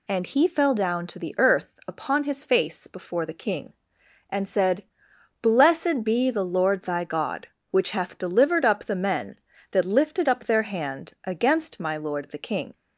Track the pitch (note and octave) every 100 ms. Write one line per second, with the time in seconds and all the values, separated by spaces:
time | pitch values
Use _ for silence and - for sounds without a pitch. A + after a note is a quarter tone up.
0 | - G3 F3+ C#4 E4+ - C#4+ A3 F#3 F3
1 | F3 F3 E3 - B3 - - _ - -
2 | - C#4+ C#4+ C4+ - A#3 D#3 - - -
3 | - F3 D#3+ D#3+ - E3 - _ _ _
4 | _ _ _ G3+ G3 G#3+ F#3 F3+ _ _
5 | _ _ _ _ A3+ A3+ D4+ D#4+ E4+ C#4+
6 | A3 A#3 B3+ A3 F#3 F3+ F#3 G3 - F3
7 | F3 E3 C#3+ - - _ _ F#3+ F#3 G3+
8 | F3+ - F3+ F#3+ C#4+ E4+ B3 G#3+ - F#3+
9 | G3 D3+ G2+ - _ _ _ F#3+ F3 A3
10 | D4+ - C#4+ B3+ - A3 G#3+ G3 C#3+ C3+
11 | E3 _ - E3 A#3+ D#4+ - - D#3+ D#3
12 | D3+ D3 C#3 D3 - G3 A2+ - _